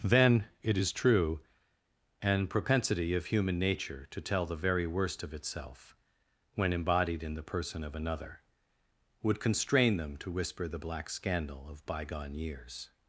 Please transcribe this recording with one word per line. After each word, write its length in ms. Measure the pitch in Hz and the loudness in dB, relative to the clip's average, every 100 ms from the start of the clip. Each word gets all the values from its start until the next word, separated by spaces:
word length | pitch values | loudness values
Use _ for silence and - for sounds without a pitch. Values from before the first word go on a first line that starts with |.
Then, 420 | 101 123 127 117 101 _ | 6 8 8 6 2 _
it 140 | 110 101 | 0 2
is 140 | 95 | 0
true, 500 | - 131 107 80 80 - _ _ _ _ _ _ _ | 2 4 6 4 -2 -10 _ _ _ _ _ _ _
an 260 | 104 98 95 | 2 2 2
propensity 640 | 107 98 131 - 87 85 | -2 2 2 2 -2 0
of 140 | 87 - | -2 0
human 320 | 110 95 90 | 0 2 2
nature 480 | 92 92 - 69 69 | 0 0 -4 -10 -10
to 100 | - | -10
tell 240 | - 98 | -2 -2
the 100 | 85 | -2
very 320 | 82 92 92 85 | -2 0 0 0
worst 360 | 87 92 - | 0 -2 -4
of 100 | 76 | -8
itself, 640 | 78 - 80 65 67 - _ _ _ _ _ _ | -8 -8 -8 -10 -16 -20 _ _ _ _ _ _
when 180 | - 92 | 0 0
embodied 500 | 87 82 87 85 82 | 2 2 2 2 -2
in 120 | 80 | -4
the 80 | 78 | -6
person 400 | 80 90 82 82 | -4 -4 -4 -6
of 120 | 76 | -6
another, 460 | 78 80 78 - - _ _ _ _ _ _ _ _ | -4 -4 -4 -8 -14 _ _ _ _ _ _ _ _
would 180 | 110 104 | -2 0
constrain 580 | 117 107 - 135 120 95 | 0 0 4 6 6 4
them 180 | 76 73 | -2 -6
to 140 | 95 | -6
whisper 360 | 87 87 - 85 | -4 -4 -4 -6
the 120 | 80 | -6
black 300 | 82 82 - | -6 -6 -6
scandal 580 | - 101 87 76 69 73 | -6 -2 0 -2 -8 -12
of 180 | 73 - | -12 -6
bygone 500 | 80 76 78 73 73 | -6 -6 -6 -6 -6
years. 540 | 80 67 - - - _ | -6 -8 -14 -14 -16 _